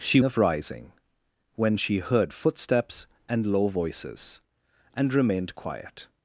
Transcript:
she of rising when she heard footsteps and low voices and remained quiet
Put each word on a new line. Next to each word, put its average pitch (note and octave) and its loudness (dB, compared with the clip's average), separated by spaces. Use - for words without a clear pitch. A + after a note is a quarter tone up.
she - 4
of C3 0
rising D2+ 0
when A2 2
she G#2 0
heard G2 0
footsteps - -2
and A2+ 0
low G2+ 2
voices E2 -4
and C3+ 0
remained G#2 0
quiet - -12